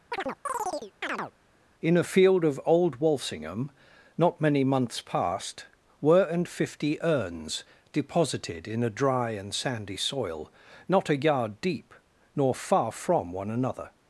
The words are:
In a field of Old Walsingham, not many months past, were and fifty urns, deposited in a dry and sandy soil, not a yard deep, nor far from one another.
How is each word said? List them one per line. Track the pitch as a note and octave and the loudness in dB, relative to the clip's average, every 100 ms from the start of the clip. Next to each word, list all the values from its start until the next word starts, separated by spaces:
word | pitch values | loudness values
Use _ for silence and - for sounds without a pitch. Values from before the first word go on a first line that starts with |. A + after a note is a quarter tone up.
| _ A4+ C4+ - C#5+ B4 G#4 D#4+ G3+ _ D#4 A3 D#3+ _ _ _ _ _ | _ -6 -6 -6 -6 -4 -4 -6 -10 _ -6 -4 -6 _ _ _ _ _
In | D#3+ F3 | 4 4
a | |
field | D#3+ F#3+ F#3+ F#3+ | 6 6 8 6
of | D#3+ C3+ - | 2 0 2
Old | E3 F3+ B2 | 4 4 2
Walsingham, | D#3+ C#3+ - E2+ D#2 G2 C#3 _ - - - - | 0 0 -4 -8 -8 -6 -8 _ -20 -20 -14 2
not | E3+ - | 2 2
many | D3+ C#3+ | 2 2
months | C3+ C3+ A#2+ - | 2 2 0 -4
past, | - D#3 F#2 G2 - - - _ _ _ | -4 -2 0 -2 -8 -14 -20 _ _ _
were | C#3+ F3 | 4 4
and | E3+ E3+ E3+ | 4 -2 -4
fifty | - D#3 - D3 D#3 | -4 -6 -2 -4 -2
urns, | E3+ D3 F#2 E2 D#2 - - - _ | 0 0 -2 -8 -8 -10 -12 -20 _
deposited | D3+ C#3 E3+ D3+ A2+ - E2+ F#2+ | -6 -2 0 0 -2 -8 -10 -6
in | A2+ | -2
a | A#2+ | -2
dry | G2+ C#3 B2+ A#2 | 0 0 2 -2
and | G#2 G2 | -4 -6
sandy | - D3 A#2 G2+ F#2+ | -6 -6 -6 -8 -6
soil, | - C#3 G2 D#2 D#2 _ - - - | -6 -4 -6 -6 -12 _ -20 -20 0
not | F#3 - | 0 2
a | D3 | 2
yard | D3+ C#3 A2+ G2+ | 2 2 -2 -2
deep, | F#3 - - - _ _ _ | -4 -4 -10 -20 _ _ _
nor | - C3+ - | 0 0 0
far | - F#3+ A#2 | 2 2 2
from | - - E3+ F2 | -4 0 0 0
one | F#2 G2+ | -6 -4
another. | A#2 B2+ - D2+ _ | -2 -2 -4 -12 _